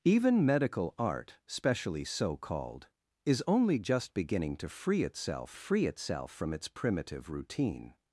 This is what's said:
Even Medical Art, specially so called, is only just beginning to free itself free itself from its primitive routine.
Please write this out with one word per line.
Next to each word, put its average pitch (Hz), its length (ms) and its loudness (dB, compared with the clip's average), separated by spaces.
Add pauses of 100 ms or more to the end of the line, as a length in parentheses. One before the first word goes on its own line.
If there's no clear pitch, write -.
Even 233 440 6
Medical 131 500 2
Art, 76 380 -2 (100)
specially 95 580 -2
so 80 320 -2
called, 65 520 -8 (380)
is 139 240 2
only 208 280 4
just 127 360 -2
beginning 80 420 0
to 78 140 -8
free 190 340 -2
itself 67 500 -6
free 196 320 0
itself 71 460 -6
from 80 220 -4
its 80 160 -8
primitive 78 600 -4
routine. 73 680 -4 (180)